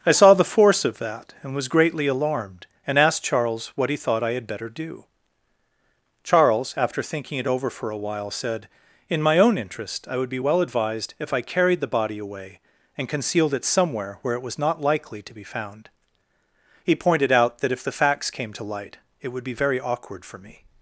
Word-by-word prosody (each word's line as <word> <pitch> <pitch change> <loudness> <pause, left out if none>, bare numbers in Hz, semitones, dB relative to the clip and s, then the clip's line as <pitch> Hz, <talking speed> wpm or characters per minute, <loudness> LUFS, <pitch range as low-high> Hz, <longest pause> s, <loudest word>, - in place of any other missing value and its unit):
"I 165 - +7
saw 195 +4 +11
the 185 -2 +4
force 200 0 +5
of - - -2
that 115 0 -9
and 135 - -9
was 140 -1 -3
greatly 160 0 +3
alarmed, 130 -9 -3 0.2
and 140 0 0
asked 155 +2 +5
Charles 115 -1 -1
what 130 -1 -1
he 145 - -1
thought 115 -3 -1
I 115 - 0
had 120 -1 -5
better 115 +3 -8
do. 160 +8 -11 1.2
Charles, - - +4
after - - -1
thinking 145 -2 -7
it 130 - -4
over 130 0 -1
for - - -8
a 105 - -7
while, 105 -1 -7
said 110 -3 -5 0.4
in 160 - -1
my 155 +1 +4
own 215 +1 +6
interest 95 - -8
I 125 - -5
would 130 0 -3
be 130 0 -5
well 145 +7 +1
advised 110 - -3
if 150 0 -8
I 125 - +1
carried 180 +4 +1
the - - -3
body 110 -3 -2
away 100 -2 -12 0.4
and 135 -3 -5
concealed 150 +1 +1
it 130 - -3
somewhere 110 - 0
where 120 -2 -2
it 120 - -5
was 120 -3 -8
not 155 +1 -1
likely 140 -7 -2
to 120 - -16
be 105 -2 -16
found. 110 0 -10 0.9
He 170 - +3
pointed 160 -7 +2
out 120 -1 +4
that - - -1
if 125 - -4
the - - -4
facts 145 -2 +1
came 115 -5 -8
to 115 - -10
light 100 -1 -10 0.2
it - - -7
would 125 0 -8
be 130 -2 -6
very 135 +1 0
awkward 120 -1 -7
for - - -15
me. - - -22
130 Hz, 210 wpm, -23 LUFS, 110-150 Hz, 1.2 s, saw